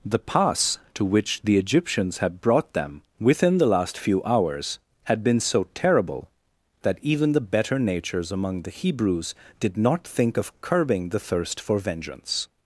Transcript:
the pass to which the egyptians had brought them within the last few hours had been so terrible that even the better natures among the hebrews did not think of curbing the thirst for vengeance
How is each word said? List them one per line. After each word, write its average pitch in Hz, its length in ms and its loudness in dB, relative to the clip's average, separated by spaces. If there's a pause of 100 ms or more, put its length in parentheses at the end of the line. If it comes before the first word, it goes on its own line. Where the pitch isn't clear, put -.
the 107 160 -2
pass - 600 0 (160)
to 104 100 0
which 104 380 0
the 104 140 4
egyptians 98 600 0
had 90 240 -4
brought 120 320 2
them 73 300 -6 (160)
within 175 400 4
the 151 80 4
last 92 300 0
few 95 260 0
hours 85 560 -2 (240)
had 110 200 0
been 120 160 4
so 104 360 0
terrible 92 540 0 (520)
that 92 200 0
even 151 320 2
the 147 80 2
better 110 360 0
natures 90 540 -2
among 95 320 -4
the 92 80 -10
hebrews 110 640 -2 (240)
did 101 180 -2
not 123 300 0
think 117 300 0
of - 240 -6
curbing 120 480 0
the 104 100 -2
thirst - 400 -4
for 104 180 -2
vengeance 80 720 -6 (180)